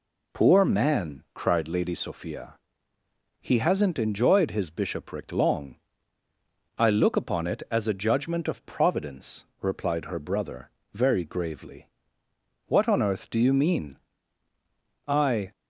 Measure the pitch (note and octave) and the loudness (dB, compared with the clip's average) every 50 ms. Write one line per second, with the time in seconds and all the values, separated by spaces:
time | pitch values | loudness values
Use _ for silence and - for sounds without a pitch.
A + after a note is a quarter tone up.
0 | _ _ _ _ _ _ _ - G#2+ B2+ F3 G3 G3 D3+ G2+ G2+ A#2+ D3 D3+ A2+ | _ _ _ _ _ _ _ 2 4 6 6 6 4 4 2 2 2 2 0 0
1 | F2+ D#2 C#2 C2+ _ _ _ - - - F2 E2+ D#2 D#2 E2+ F2+ F2+ E2+ F2 - | -2 -4 -8 -12 _ _ _ -4 0 2 2 2 0 -2 -2 -2 0 -2 -4 -4
2 | - F2+ D#2+ - - E2 D2+ C2 B1 B1+ - _ _ _ _ _ _ _ _ _ | -6 -8 -10 -10 -10 -10 -8 -8 -10 -14 -18 _ _ _ _ _ _ _ _ _
3 | _ _ _ _ _ _ _ _ _ - B2+ A2+ A#2 D#3+ G3 F#3+ G#3 F#3+ D#3+ - | _ _ _ _ _ _ _ _ _ 0 0 2 4 2 2 2 2 0 2 0
4 | A2+ A2 G#2 G2+ A#2 C#3+ F#3 G3+ E3+ A2 F#2 G#2+ F#2 D#2+ _ - G2+ - - E2+ | -2 -2 0 2 4 4 6 4 2 2 0 -4 -4 -4 _ -4 -4 -4 -4 -8
5 | - - - D2+ - - E2+ F#2 C3+ E3 B2+ D#2 C#2+ C2+ B1 _ _ _ _ _ | -8 -8 -10 -10 -8 -4 -2 0 0 0 0 -2 -6 -10 -14 _ _ _ _ _
6 | _ _ _ _ _ _ _ _ _ _ _ _ _ _ _ - A#2 A2+ G#2 G#2 | _ _ _ _ _ _ _ _ _ _ _ _ _ _ _ 2 2 2 4 4
7 | - - - - - - G#2 E2 E2+ F2 F#2+ - - _ A2+ A2+ G#2 A2 G2+ F#2+ | 2 2 2 0 -2 0 -2 -2 0 -2 -4 -4 -6 _ -2 -2 0 -2 -4 -2
8 | G2 A2 A#2+ C#3 C#3 E3 E3+ E3+ D#3 E3 C#3 - _ - - - D#3 F3 D#3 - | 0 0 0 0 -2 -4 -4 -4 -2 -4 -6 -6 _ -20 -2 2 2 2 2 0
9 | - C#2+ C2+ C2+ - - - - - _ _ _ - F#2+ F#2 - - F2+ E2+ E2+ | -6 -6 -10 -10 -10 -10 -10 -12 -14 _ _ _ -2 -2 -2 -2 -2 -2 -2 -2
10 | D#2+ E2+ F2+ E2 D2 D#2+ F#2+ G#2 G2 D2+ B1+ B1+ C2 _ _ _ _ _ - G#2 | -4 -4 -8 -6 -4 -2 -2 -2 -2 -4 -8 -12 -14 _ _ _ _ _ -2 0
11 | B2 C3+ A#2+ F#2+ E2+ D#2 - F2+ F2 E2 D#2 - - - C2+ C#2+ - _ _ _ | 2 2 2 2 -2 -2 -4 -2 -2 -2 -4 -8 -12 -16 -16 -18 -20 _ _ _
12 | _ _ _ _ _ _ _ _ _ _ _ _ _ _ B2+ F#3 G#3+ - G#3+ D3+ | _ _ _ _ _ _ _ _ _ _ _ _ _ _ 2 2 4 4 2 2
13 | A2 G2+ F#2+ F#2 - _ - A2+ A#2+ C3 C#3 C3+ C#3+ E3+ F3+ A#2 D#2 C#2+ C2+ _ | 2 0 0 -2 -4 _ 0 2 2 4 4 4 2 2 0 -2 -4 -6 -12 _
14 | _ _ _ _ _ _ _ _ _ _ _ _ _ _ _ _ _ _ _ _ | _ _ _ _ _ _ _ _ _ _ _ _ _ _ _ _ _ _ _ _
15 | _ - C#3+ D3+ D3 C#3 B2 G#2+ G2 F#2 _ _ _ | _ -2 0 2 2 2 2 0 -2 -4 _ _ _